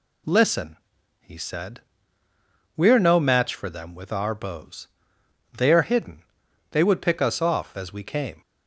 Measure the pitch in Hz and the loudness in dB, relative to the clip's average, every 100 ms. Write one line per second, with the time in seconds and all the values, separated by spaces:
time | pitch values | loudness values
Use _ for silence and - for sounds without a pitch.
0 | _ _ - 190 220 - 78 78 _ _ | _ _ 0 4 4 0 -8 -14 _ _
1 | _ _ _ 82 - 87 92 123 _ _ | _ _ _ -14 -10 -8 -10 -14 _ _
2 | _ _ _ _ _ _ _ - 180 247 | _ _ _ _ _ _ _ 2 4 6
3 | 170 175 139 127 123 - 95 82 82 87 | 6 4 4 2 2 -4 -8 -8 -12 -14
4 | 95 101 104 107 98 85 - - - _ | -6 -4 -4 -4 -6 -8 -12 -18 -20 _
5 | _ _ _ _ _ - 127 170 - 240 | _ _ _ _ _ 0 4 4 4 -2
6 | 95 78 _ _ _ _ _ 147 185 190 | -4 -18 _ _ _ _ _ 0 2 2
7 | - 165 131 - 170 127 80 98 92 101 | 0 0 -2 0 -2 -2 -4 -10 -10 -12
8 | 98 147 127 - _ _ | -8 -8 -8 -12 _ _